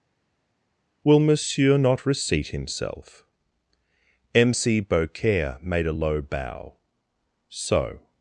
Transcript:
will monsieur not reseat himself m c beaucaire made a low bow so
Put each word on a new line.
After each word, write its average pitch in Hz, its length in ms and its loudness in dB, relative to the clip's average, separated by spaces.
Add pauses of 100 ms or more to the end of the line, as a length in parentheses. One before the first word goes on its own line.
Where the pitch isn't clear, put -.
(1040)
will 147 160 6
monsieur 147 580 2
not 131 280 0
reseat 107 440 -2
himself - 760 -10 (1080)
m 120 200 4
c 113 300 0
beaucaire 82 840 -2
made 85 260 -2
a 78 60 -2
low 78 300 -2
bow 69 540 -10 (760)
so 64 500 -4 (220)